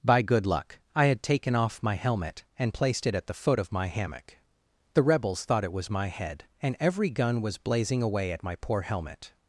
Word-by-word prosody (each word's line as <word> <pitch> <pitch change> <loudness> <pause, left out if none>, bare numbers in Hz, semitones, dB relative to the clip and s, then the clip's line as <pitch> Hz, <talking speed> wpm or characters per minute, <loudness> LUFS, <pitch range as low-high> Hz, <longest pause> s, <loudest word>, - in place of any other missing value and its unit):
By 120 -1 +7
good 110 -2 +3
luck, 85 -7 -2 0.2
I 150 -2 +7
had 135 -6 +4
taken 135 -4 +1
off 115 -1 0
my 110 -2 +1
helmet 100 -6 -2
and 120 -4 0
placed 130 -1 0
it - - +2
at - - -3
the - - -5
foot - - +2
of - - -4
my 95 0 -2
hammock. 90 -4 -7 0.6
The 155 - +7
rebels 120 - +3
thought 105 -3 +2
it 95 - -7
was 95 +2 -5
my 100 -1 -1
head, 90 - -8 0.2
and 135 -3 -1
every 185 +5 +2
gun 120 -4 +1
was 105 -3 -3
blazing 120 0 0
away 100 -5 0
at 80 - -6
my 90 -3 -5
poor 105 +1 -2
helmet. 85 -3 -7
110 Hz, 220 wpm, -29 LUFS, 95-125 Hz, 0.6 s, By